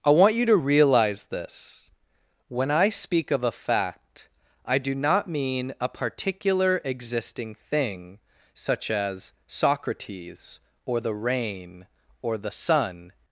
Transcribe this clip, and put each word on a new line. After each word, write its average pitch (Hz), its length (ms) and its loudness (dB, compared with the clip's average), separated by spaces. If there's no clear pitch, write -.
I 147 60 4
want 180 240 6
you 233 140 2
to 220 100 6
realize 135 680 4
this - 640 -10
when 131 240 -2
I 165 160 4
speak - 440 0
of 131 120 2
a 123 80 2
fact - 760 -4
I 127 120 0
do 135 180 -2
not 151 320 0
mean 131 540 -2
a 123 80 -2
particular 185 960 -2
existing 120 720 -4
thing, 101 640 -4
such - 380 -4
as 101 420 -2
Socrates 104 1120 -4
or 120 140 0
the 110 160 -2
rain 101 720 -4
or 113 160 -2
the 101 140 -6
sun. 92 600 0